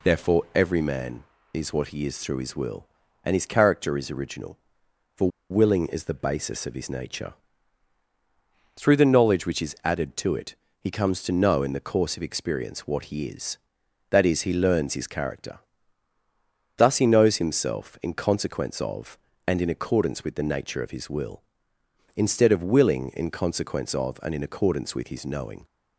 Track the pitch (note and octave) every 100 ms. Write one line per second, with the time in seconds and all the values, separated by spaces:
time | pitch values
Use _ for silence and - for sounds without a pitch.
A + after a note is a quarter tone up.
0 | F#2 E2 - E2+ - - F2+ F2 D2+ C2+
1 | B1 A#1+ - _ _ D#2 D2+ D#2 D2 D2
2 | C#2+ - - C2+ C2 D2 B1+ G1+ - _
3 | _ _ - F#2 - A#2 G#2 E2+ - C#2+
4 | C2+ C2+ C2+ B1+ G1+ - _ _ _ _
5 | _ _ F#2+ - _ G2 A2 F#2+ D#2+ D#2+
6 | - C#2+ - D2 - A1 - B1+ B1+ C2
7 | B1+ - G1+ - _ _ _ _ _ _
8 | _ _ _ _ _ _ _ - - C#3+
9 | C#3 B2+ A2+ F#2 F2 E2+ D#2 - D#2+ E2+
10 | D2 - G2 C#2 - - _ _ G2 G#2
11 | G2 F#2 - F2+ G2 D2 C2+ C#2 - G2
12 | D#2+ - E2 - - C#2 A1 - - D2
13 | - D2 C2+ G1+ - - _ _ _ _
14 | _ G2+ F2+ D#2 F#2+ F2+ F#2 E2+ C#2 -
15 | - - C2+ - - - _ _ _ _
16 | _ _ _ _ _ _ _ - A#2+ -
17 | B2 A2+ A2 - E2 - C2+ G#1+ - -
18 | E2+ - - G#2 - - C2+ - G#1+ G1+
19 | - - _ _ - F2+ F2 D#2+ - A2+
20 | E2 A#1+ D2+ D2 D2+ C#2 - - A#1+ B1
21 | - C#2+ A#1 G1+ _ _ _ _ _ _
22 | _ - G#2+ - A#2+ F#2+ F2 B2+ A#2+ C2+
23 | C2 - D#2+ - F2 - D2+ D2 A#1+ C#2
24 | C2 B1+ - D#2 C#2+ - G2 D2 - -
25 | B1 C2 C2+ C#2+ A1+ G1+ - _ _